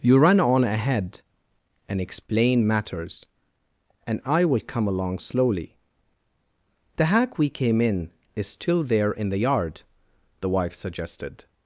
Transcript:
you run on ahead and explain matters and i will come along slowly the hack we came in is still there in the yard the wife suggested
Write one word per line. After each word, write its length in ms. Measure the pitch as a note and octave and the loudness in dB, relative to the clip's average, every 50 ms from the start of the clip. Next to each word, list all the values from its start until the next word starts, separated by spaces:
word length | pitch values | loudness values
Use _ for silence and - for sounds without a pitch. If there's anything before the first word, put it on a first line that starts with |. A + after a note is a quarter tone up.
| - | 6
you 140 | B2 B2+ | 6 6
run 220 | C3+ C#3+ F3 G3 G3 | 8 6 6 6 4
on 240 | D#3 B2 B2+ C3 B2+ | 4 4 2 2 2
ahead 580 | G#2 G#2 G#2+ G#2+ C3+ C3 A2 F#2 F2+ - - _ _ _ _ _ _ _ _ _ _ _ _ _ | 2 0 -2 -2 0 -2 -2 -2 -4 -10 -14 _ _ _ _ _ _ _ _ _ _ _ _ _
and 140 | - G#2 F#2+ | -8 -6 -6
explain 640 | F2+ F2 - - _ - A2 G#2+ A#2 B2 B2+ B2 A2 | -6 -6 -8 -10 _ -2 0 2 2 4 4 2 2
matters 640 | G#2+ A2 G#2+ G#2 - - E2+ E2 D2+ - - - _ _ _ _ _ _ _ _ _ _ _ _ _ _ _ _ | 2 0 0 -2 -4 -10 -10 -8 -8 -10 -12 -12 _ _ _ _ _ _ _ _ _ _ _ _ _ _ _ _
and 120 | - A2 - _ | -6 -6 -6 _
i 200 | B2+ D3 E3+ F3+ | -2 0 2 2
will 160 | E3 C3+ A2 | 2 2 0
come 260 | - - - A#2+ G#2+ | -2 -4 -4 -2 0
along 320 | G2+ F#2+ F#2 F#2 F#2 F#2 F#2+ | 0 0 -2 -2 -2 -4 -6
slowly 560 | - - - B2 B2+ B2+ G#2 E2+ E2 - _ _ _ _ _ _ _ _ _ _ _ _ _ _ _ _ _ _ _ _ _ _ _ _ _ | -6 -4 0 2 2 2 0 -2 -4 -10 _ _ _ _ _ _ _ _ _ _ _ _ _ _ _ _ _ _ _ _ _ _ _ _ _
the 100 | - D#3+ | -2 0
hack 320 | D#3+ G3 A3+ B3 B3 - | 2 2 2 0 0 0
we 140 | - D3+ C#3+ | -2 -2 -2
came 280 | - - C3+ A#2 A2+ A2+ | 0 -2 0 2 2 2
in 300 | A#2+ A#2 G2+ F#2 E2 D#2+ _ _ _ _ _ | 2 0 0 -2 -4 -8 _ _ _ _ _
is 120 | G#2+ G2+ | -6 -6
still 360 | - - _ - - F3 F3 D#3 | -6 -6 _ -2 -2 0 0 0
there 280 | B2 A#2 G#2+ G#2 G#2 | 0 0 2 2 0
in 180 | - - G#2+ G2+ | -2 -2 -4 -2
the 80 | F#2+ | -2
yard 460 | G2 A2 C3 C#3 A2+ F2 D#2+ D#2 - _ _ _ _ _ _ _ _ _ _ _ _ | -2 0 0 0 0 -2 -4 -8 -12 _ _ _ _ _ _ _ _ _ _ _ _
the 100 | - F#2+ | -4 -2
wife 240 | F#2 F#2+ F2+ E2+ - | 0 0 -2 -2 -6
suggested 720 | - - F#2+ E2+ - E2 - - - E2+ D#2+ - - - _ _ _ _ | -8 -8 -8 -8 -8 -10 -10 -10 -10 -12 -12 -12 -16 -20 _ _ _ _